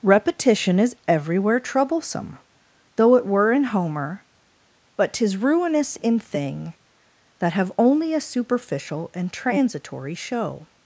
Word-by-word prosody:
Repetition 205 - +4
is 240 +3 +2
everywhere 175 +8 +2
troublesome, 275 +5 -3 0.6
though 230 +3 +7
it 245 - +3
were 200 +2 +3
in 275 +3 +3
Homer; 175 - -4 0.7
but - - +1
'tis 210 -5 0
ruinous 300 - +1
in 230 0 +1
thing 110 - -7 0.6
that 170 -1 -1
have 190 -1 0
only 290 +8 +4
a 310 - 0
superficial 240 - -4
and 180 +1 -5
transitory 215 - -3
show. 210 -7 -6
220 Hz, 120 wpm, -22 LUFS, 175-255 Hz, 0.7 s, though